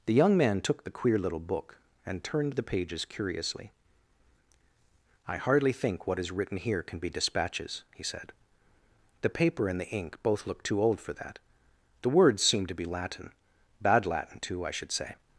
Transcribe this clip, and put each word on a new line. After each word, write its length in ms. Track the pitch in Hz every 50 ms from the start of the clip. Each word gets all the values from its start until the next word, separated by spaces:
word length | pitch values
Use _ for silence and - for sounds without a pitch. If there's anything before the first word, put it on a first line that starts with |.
| _
The 60 | - 110
young 220 | 127 160 202 202
man 260 | 180 147 113 101 95
took 240 | - - 147 - _
the 60 | 95
queer 280 | - - - 127 110
little 220 | 104 92 92 85 80
book 380 | 82 87 98 76 - - - _ _ _ _ _ _
and 180 | 92 95 90 -
turned 300 | - - 151 147 147 131
the 180 | 127 117 -
pages 320 | - 95 90 80 85 80 -
curiously. 680 | _ - - 107 92 82 82 85 - - - - 104 _ _ _ _ _ _ _ _ _ _ _ _ _ _ _ _ _ _ _ _ _ _ _ _ _ _ _ _ _ _ _
"I 80 | - 90
hardly 380 | - - 131 135 147 139 139 123
think 340 | - - 120 92 101 -
what 100 | - 92
is 140 | 90 90 87
written 240 | 92 95 95 - 104
here 260 | 92 - 117 104 87
can 180 | - - - 85
be 100 | 87 85
dispatches," 760 | 73 87 - - _ - 85 87 - - 82 - - - - _ _
he 100 | - -
said, 280 | - - - - - - _ _ _ _ _ _ _ _ _ _ _ _ _ _ _ _ _
"The 100 | - -
paper 380 | - - 165 165 165 - 110
and 100 | 95 90
the 120 | 90 90 -
ink 280 | - 104 87 80 - -
both 240 | - 113 104 101 -
look 180 | 98 90 - _
too 160 | - 110 101
old 220 | 104 117 107 90
for 100 | - - 73
that. 240 | - - - - - _ _ _ _ _ _ _ _ _ _ _ _
The 100 | - 123
words 320 | 139 180 190 143 110 98
seem 240 | - - - 104 95
to 60 | 87 90
be 120 | 85 87
Latin; 460 | 85 87 87 90 92 - - 85 82 _ _ _ _ _ _ _ _ _ _
bad 240 | 101 101 104 117 98
Latin, 340 | 90 80 80 76 - - -
too, 240 | - - 92 90 87
I 80 | 78
should 180 | 73 - 80 -
say. 260 | - - 76 - - _ _ _ _